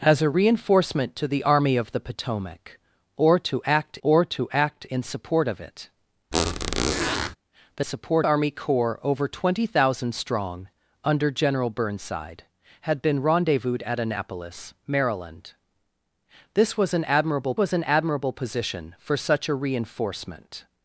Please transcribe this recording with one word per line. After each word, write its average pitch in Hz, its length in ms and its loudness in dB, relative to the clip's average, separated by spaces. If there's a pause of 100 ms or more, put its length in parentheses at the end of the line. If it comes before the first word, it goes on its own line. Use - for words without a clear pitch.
As 156 160 6
a 151 120 2
reinforcement 190 840 4
to 151 100 -2
the 139 160 -2
Army 143 340 4
of 117 140 -2
the 123 80 -2
Potomac, 101 800 -6 (380)
or 160 200 6
to 139 300 -2
act 151 360 0
or 156 200 6
to - 300 -4
act 147 300 0
in 127 180 -4
support 151 440 -2
of 107 140 -4
it, - 300 -16 (1900)
the 147 100 -4
support 151 460 -2
army 147 240 2
corps, 120 520 -2
over 139 240 -2
twenty 185 400 -2
thousand 131 480 0
strong, 95 540 -6 (340)
under 147 280 2
General 135 400 0
Burnside, 98 760 -6 (380)
had 151 180 -2
been 143 220 2
rendezvoused 143 640 2
at 117 140 -2
Annapolis, 95 760 -6 (120)
Maryland. 98 680 -4 (960)
This 214 240 2
was 196 160 2
an 165 140 0
admirable 143 500 0
was 202 160 0
an 170 140 0
admirable 143 460 0
position 101 680 -6
for - 180 -2
such 143 320 0
a 151 60 0
reinforcement. 117 1120 -6 (200)